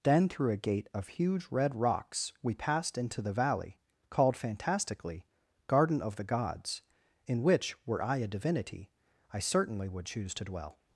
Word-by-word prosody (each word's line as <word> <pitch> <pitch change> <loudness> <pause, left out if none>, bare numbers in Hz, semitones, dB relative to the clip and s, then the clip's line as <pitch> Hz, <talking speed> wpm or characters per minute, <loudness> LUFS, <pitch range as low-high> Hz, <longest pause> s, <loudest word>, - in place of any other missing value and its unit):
Then 155 +6 +7
through 135 -8 +1
a 105 - 0
gate 100 0 -1
of 100 -2 -6
huge 180 +1 0
red 135 +1 +2
rocks, 120 +1 0
we 120 -3 0
passed 150 +4 -1
into 120 0 -3
the 105 -1 -3
valley, - - 0 0.3
called 130 -2 +5
fantastically, 110 - -3 0.4
Garden 150 +2 +5
of 110 -2 -4
the 105 - -6
Gods, 115 +4 -2 0.5
in 120 -2 0
which, 175 -1 +5
were 115 - -1
I 135 +1 +1
a 120 -4 -1
divinity, 105 - -3 0.4
I 105 - -4
certainly 105 - +1
would 90 -1 -9
choose 95 -3 -5
to 105 - -5
dwell. 90 -6 -9
115 Hz, 170 wpm, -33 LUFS, 100-145 Hz, 0.5 s, Then